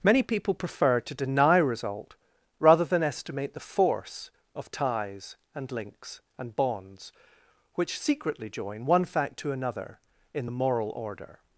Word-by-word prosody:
Many 220 +7 +7
people 210 -4 -1
prefer 140 -8 +2
to 120 +5 -9
deny 140 +4 +5
result 115 - -1 0.4
rather 160 +2 +8
than 175 -1 +2
estimate 140 -1 -4
the - - -10
force - - -1 0.2
of - - -10
ties 105 -7 -4 0.2
and 135 -4 -9
links 110 -5 -9 0.2
and 120 -4 -9
bonds, 100 -8 -3 0.6
which 175 - -2
secretly 155 - -2
join 105 +4 -8
one 180 +4 +5
fact 155 -4 -2
to 145 - -4
another 130 -3 -6 0.3
in 140 -5 -4
the 120 - -6
moral 120 -3 0
order. 105 -4 -10
130 Hz, 145 wpm, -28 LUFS, 115-160 Hz, 0.6 s, rather